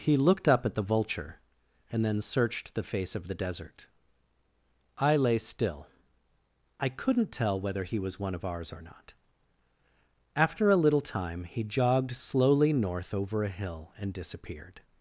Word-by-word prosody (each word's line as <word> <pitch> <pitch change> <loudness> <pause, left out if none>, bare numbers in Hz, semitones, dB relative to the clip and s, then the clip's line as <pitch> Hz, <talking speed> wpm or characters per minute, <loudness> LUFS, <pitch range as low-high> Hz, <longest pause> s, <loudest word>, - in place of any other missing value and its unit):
He 150 -2 +4
looked 180 +6 +4
up 125 -4 +6
at 110 - 0
the 110 - -1
vulture, 110 +1 -2 0.5
and 115 -1 0
then 105 -1 0
searched 120 +2 -1
the - - -2
face 95 -1 -4
of 85 - -6
the 95 - -4
desert. 90 -1 -7 1.1
I 150 +2 +5
lay 120 -5 +3
still. 110 -8 -3 0.9
I 135 - 0
couldn't 235 - 0
tell 105 -6 0
whether 95 0 -3
he 95 +5 -4
was 95 -1 -5
one 95 -2 -4
of 90 - -8
ours 85 -2 -6
or 80 +1 -13
not. 85 - -20 1.2
After 160 +7 +4
a 190 -4 +6
little 150 -1 +5
time 90 -6 -6
he 110 +6 -5
jogged 125 +3 +2
slowly 140 +4 +4
north 95 - -2
over 100 +2 -2
a 105 - -1
hill 90 -4 -8
and 100 -2 -6
disappeared. - - -10
110 Hz, 165 wpm, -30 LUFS, 95-135 Hz, 1.2 s, up